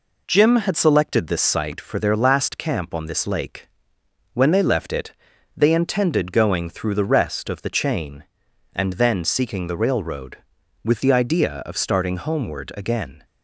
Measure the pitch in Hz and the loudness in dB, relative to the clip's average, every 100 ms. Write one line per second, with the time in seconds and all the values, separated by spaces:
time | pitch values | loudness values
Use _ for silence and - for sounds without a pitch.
0 | _ _ - 196 220 240 190 175 160 147 | _ _ 0 4 6 6 2 2 4 4
1 | 151 117 80 85 - 82 76 78 - 101 | 4 0 0 -2 0 0 -2 -8 -6 -2
2 | 104 107 127 135 - - 165 117 82 82 | 0 2 2 2 -2 -6 -4 -4 -4 -6
3 | 78 80 101 92 73 - _ _ _ _ | -4 -6 -2 -4 -4 -10 _ _ _ _
4 | _ _ _ 120 139 190 165 82 - 78 | _ _ _ 2 4 4 2 0 0 -6
5 | - _ _ _ _ - 151 165 170 - | -6 _ _ _ _ 2 4 4 0 0
6 | 190 110 90 113 107 90 85 - 110 101 | 0 0 0 2 2 2 -2 -4 -2 -2
7 | 101 127 80 - - 90 98 - 147 110 | 2 2 0 -4 -8 -6 -6 -4 -2 -4
8 | 73 71 - _ _ _ _ - 95 90 | -6 -12 -20 _ _ _ _ -4 -4 2
9 | 120 98 82 - 127 98 87 85 117 123 | 2 2 -2 -2 -4 -4 -4 -2 0 0
10 | 82 71 65 - _ _ _ _ 113 117 | -4 -8 -10 -16 _ _ _ _ -2 2
11 | 131 127 120 175 104 71 - 87 - 98 | 4 2 2 0 0 -2 -8 -8 -2 0
12 | 90 90 151 160 95 73 69 - 98 117 | 0 -4 -4 -4 -4 -6 -8 -8 -4 -4
13 | 73 73 _ _ | -4 -12 _ _